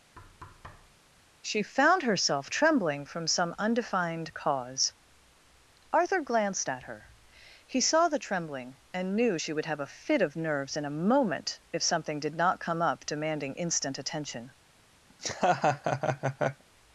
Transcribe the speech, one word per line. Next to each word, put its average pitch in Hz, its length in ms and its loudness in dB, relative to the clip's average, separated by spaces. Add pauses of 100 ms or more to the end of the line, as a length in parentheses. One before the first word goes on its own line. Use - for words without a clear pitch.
(1400)
She 208 200 -2
found 320 400 4
herself 165 480 0
trembling 175 560 4
from 165 200 -6
some 170 300 0
undefined 180 800 0
cause. 131 580 -2 (960)
Arthur 349 300 2
glanced 214 480 0
at 127 140 -6
her. 110 320 -16 (500)
He 262 160 -2
saw 320 280 4
the 294 100 0
trembling 147 580 -6 (160)
and 185 220 -2
knew 214 240 2
she 156 160 -4
would 147 140 -2
have 151 120 -2
a 143 80 -6
fit - 340 0
of 151 140 2
nerves 151 420 -2
in 151 80 -2
a 147 140 -4
moment 208 640 2 (120)
if 160 120 -2
something 156 360 -2
did 151 140 -4
not 170 260 2
come 170 220 -2
up - 240 0
demanding 151 480 -4
instant 160 460 -4
attention. 135 520 -8 (2500)